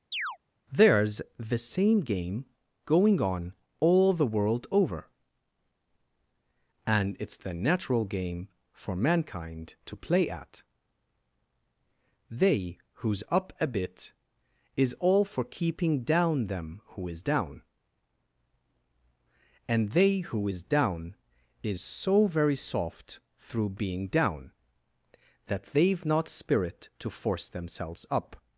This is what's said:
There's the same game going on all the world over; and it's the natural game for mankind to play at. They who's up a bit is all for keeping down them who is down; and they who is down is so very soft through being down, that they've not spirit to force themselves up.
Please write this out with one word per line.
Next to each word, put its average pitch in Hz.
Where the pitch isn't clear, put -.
There's 110
the 117
same 208
game 101
going 180
on 92
all 185
the 160
world 107
over; 131
and 98
it's -
the 90
natural 120
game 92
for -
mankind 90
to 107
play 175
at. 87
They 117
who's 107
up 185
a 160
bit 107
is 127
all 190
for 123
keeping 165
down 151
them 87
who 90
is 85
down; 87
and 113
they 196
who 107
is 92
down 95
is 101
so -
very 151
soft -
through 107
being 95
down, 87
that -
they've 180
not 156
spirit -
to 113
force -
themselves 85
up. -